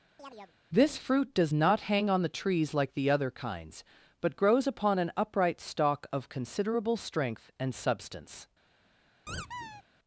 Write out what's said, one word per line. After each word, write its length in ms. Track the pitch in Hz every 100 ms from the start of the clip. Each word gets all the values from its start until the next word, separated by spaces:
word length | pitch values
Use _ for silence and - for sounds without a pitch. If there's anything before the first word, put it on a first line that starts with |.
| _ _ 277 226 196 _ _
This 220 | 175 285 -
fruit 380 | - 269 277
does 200 | - 160
not 280 | 151 160 214
hang 320 | - 202 208
on 100 | 185
the 80 | 165
trees 460 | - 196 175 151
like 180 | 147 139
the 160 | - 135
other 220 | 143 131
kinds 520 | - 120 90 80 - - - _ _
but 140 | 170
grows 320 | - 202 247 277
upon 320 | - 208 190
an 120 | 170 -
upright 420 | 214 202 175 -
stalk 460 | - - 147 143 -
of 180 | 139 -
considerable 680 | 135 123 - 202 233 214 233
strength 540 | - 160 131 110 - -
and 140 | 131
substance. 760 | - 139 110 - 82 - - - _ _ _ _ _ _ _ - 1077 1077 960 906 831 _ _